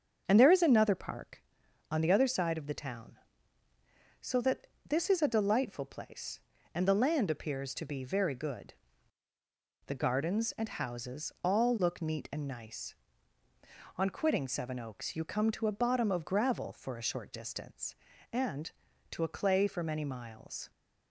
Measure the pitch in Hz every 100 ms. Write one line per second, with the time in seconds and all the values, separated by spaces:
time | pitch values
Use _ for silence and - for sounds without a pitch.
0 | _ _ - 208 269 359 320 226 214 185
1 | - - - - _ _ _ _ _ 156
2 | 160 208 262 - 170 160 143 143 143 117
3 | 113 120 _ _ _ _ _ _ _ _
4 | _ _ - 254 240 269 - _ - 320
5 | - 370 277 220 202 226 240 - 135 -
6 | - - - - _ _ _ 170 185 196
7 | 269 330 185 151 156 135 139 - 143 139
8 | 127 196 185 127 151 110 - - _ _
9 | _ _ _ _ _ _ _ _ - 135
10 | 135 131 160 208 226 - 220 - 127 120
11 | 127 139 - _ 180 202 240 226 175 175
12 | 156 156 - 151 143 120 110 - - -
13 | _ _ _ _ _ _ - - - -
14 | 190 - 311 214 135 - 123 127 117 -
15 | - 156 160 214 220 214 220 208 240 247
16 | 220 180 156 196 262 170 107 - - 120
17 | 117 123 104 117 113 - - - - -
18 | _ - - 240 254 139 160 _ _ _
19 | _ - 160 - 196 190 202 - 160 156
20 | 147 127 117 113 - - - _ _ _
21 | _